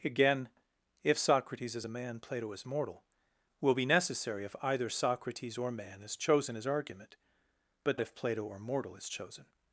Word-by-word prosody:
Again," 135 -1 +5 0.5
if 150 - +5
Socrates 125 -3 +3
is 115 -1 -5
a - - -6
man, 120 0 -7
Plato 115 -3 -5
is 100 +6 -10
mortal," 145 +3 -4 0.6
will 135 -2 +6
be 130 0 +1
necessary 135 - +3
if 100 - -9
either 135 -3 +1
Socrates 125 -1 -1
or 125 0 -1
man 100 -3 -10
is 105 +1 -5
chosen 145 -6 +3
as 110 - -8
argument, 140 -8 -3 0.7
but - - +2
if - - -3
Plato 110 -3 -2
or 100 -2 -9
mortal 125 +5 -4
is - - -7
chosen. - - -9
125 Hz, 175 wpm, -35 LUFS, 110-135 Hz, 0.7 s, will